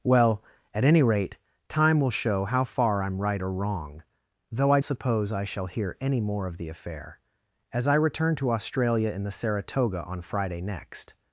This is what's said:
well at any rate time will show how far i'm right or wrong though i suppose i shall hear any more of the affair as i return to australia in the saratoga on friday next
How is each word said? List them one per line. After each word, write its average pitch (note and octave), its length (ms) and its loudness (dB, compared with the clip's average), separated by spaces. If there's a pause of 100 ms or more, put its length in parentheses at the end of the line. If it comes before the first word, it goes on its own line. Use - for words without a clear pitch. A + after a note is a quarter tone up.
well A#2+ 400 4 (300)
at A2 100 0
any D3+ 200 6
rate G#2 340 2 (300)
time D#3 320 4
will C#3 100 2
show G2+ 360 0
how B2+ 180 0
far A2 400 0
i'm F#2+ 180 -4
right G#2 200 0
or F#2+ 100 -2
wrong F2+ 520 -4 (480)
though C#3 200 2
i C#3+ 120 4
suppose A2+ 500 0
i G2+ 120 -2
shall F#2+ 220 -6
hear F#2+ 340 -4
any C3+ 200 0
more G#2 260 -2
of F2 100 -6
the E2+ 120 -8
affair D2+ 500 -12 (520)
as A#2+ 160 -2
i C#3+ 80 4
return D#3+ 420 2
to C3 140 0
australia A#2 600 0
in F#2 120 -6
the G2+ 80 -4
saratoga G#2 720 -2
on F2+ 180 -8
friday F2+ 400 -4
next - 520 -8 (200)